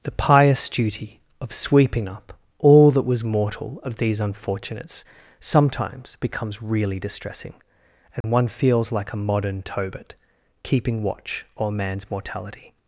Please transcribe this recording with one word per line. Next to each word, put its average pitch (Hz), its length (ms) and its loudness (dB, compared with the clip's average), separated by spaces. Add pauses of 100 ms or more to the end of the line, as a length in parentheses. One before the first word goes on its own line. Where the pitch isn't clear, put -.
The - 80 -6
pious 139 560 6
duty - 540 -6 (180)
of 123 140 -8
sweeping 135 540 2
up - 260 -14 (240)
all 147 320 8
that 135 140 2
was 120 200 -2
mortal 107 600 -4
of 120 140 -8
these 110 220 -2
unfortunates 101 840 -6 (340)
sometimes - 800 0
becomes 107 400 -6
really 107 400 -2
distressing, - 540 -10 (640)
and 110 160 -4
one 123 160 2
feels 117 440 0
like 104 220 -4
a 110 40 -6
modern 104 440 -2
Tobit, - 560 -8 (480)
keeping 113 400 -2
watch - 420 -6 (140)
o'er 107 100 -2
man's 98 400 -4
mortality. - 680 -10 (140)